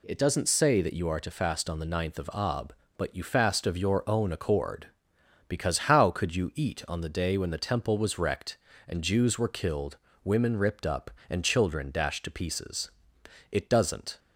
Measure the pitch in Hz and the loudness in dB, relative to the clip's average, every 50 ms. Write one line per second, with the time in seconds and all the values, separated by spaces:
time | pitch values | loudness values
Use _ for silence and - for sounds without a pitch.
0 | - - 85 - 135 147 - 151 - - - - 156 147 127 98 85 - 62 82 | -6 -8 -2 2 2 2 2 2 2 2 2 4 4 6 6 4 2 0 -2 -2
1 | 87 82 78 78 - - - - 92 85 78 - - - 80 78 80 80 85 85 | -2 0 -2 -2 -4 -8 -4 -2 0 0 0 -2 -4 -4 -4 -4 -4 -2 -2 -2
2 | 82 78 - - 73 - - 104 104 87 71 69 - - - _ _ _ _ - | -2 -2 -6 -8 -10 -6 -4 -2 -2 0 -2 -2 -6 -10 -16 _ _ _ _ -6
3 | 98 - - 92 85 - - 131 113 104 95 - - 104 85 90 98 98 98 92 | -6 -6 -4 -8 -6 0 2 2 2 4 2 0 -2 -2 -2 0 0 2 2 0
4 | - - 107 110 107 95 82 - - - 104 95 - - - - - - _ _ | 0 0 0 0 2 0 -2 -4 0 2 2 2 2 -2 -6 -10 -12 -20 _ _
5 | _ _ _ _ _ _ _ _ _ _ 90 85 - 92 85 - - - 147 151 | _ _ _ _ _ _ _ _ _ _ -8 -2 0 0 0 0 4 6 6 6
6 | 120 92 - - - 85 82 92 90 - _ 151 156 113 - - - - 85 85 | 6 6 4 0 -4 -2 0 -2 -2 -2 _ -2 -4 -2 -4 -6 -8 -6 -4 -4
7 | 82 80 78 95 90 90 98 98 92 87 80 78 - - 127 120 - - 107 104 | -4 -2 -2 0 0 2 2 0 0 -2 -2 -4 -2 -2 -2 -2 0 0 0 2
8 | 110 104 - - 85 76 - - - - - _ _ _ - - - - 85 85 | 0 -2 0 0 0 0 0 -2 -6 -14 -14 _ _ _ -20 -20 -12 -6 -6 -4
9 | 80 87 98 117 123 117 107 - 120 113 - - - 87 76 73 71 71 - _ | 0 2 2 4 4 4 2 0 -2 -4 -2 -2 -2 -2 -2 -2 -4 -6 -10 _
10 | _ _ _ _ _ 92 101 117 120 117 117 101 101 104 - - - 85 73 67 | _ _ _ _ _ 0 2 2 2 2 2 2 2 0 0 0 -2 -2 -2 -2
11 | - - - - - - - 90 85 - - 127 107 87 76 76 69 69 67 82 | -6 -10 -18 -18 -8 -4 -4 -2 0 2 4 4 2 2 0 -4 -6 -4 -2 0
12 | 76 73 - - - - - - 92 80 - - - - - - - - _ _ | 0 0 -2 -6 -10 -10 -6 -6 -6 -4 -4 -8 -8 -8 -8 -8 -8 -8 _ _
13 | _ _ _ _ _ - - - - _ - 101 - _ 120 117 101 - - 52 | _ _ _ _ _ -20 -20 -20 -16 _ -4 -4 2 _ 4 4 4 2 -2 -8
14 | - - - - _ _ _ | -10 -12 -14 -14 _ _ _